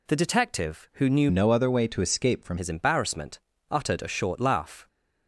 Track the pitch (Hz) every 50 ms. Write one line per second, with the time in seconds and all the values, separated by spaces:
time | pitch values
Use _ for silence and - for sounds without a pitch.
0 | _ - 156 147 170 - - 233 247 - - - 87 78 78 - - _ _ -
1 | 139 131 135 147 147 143 90 92 101 110 117 120 127 127 127 123 117 113 - -
2 | 92 - - - - 127 110 - _ - 175 87 90 85 82 80 - 135 160 151
3 | 107 - - 82 73 - - - _ _ _ _ _ _ - 147 - - 92 80
4 | - - - - - 92 87 - 120 135 123 85 73 - - - - _ _ _
5 | _ _ _ _ _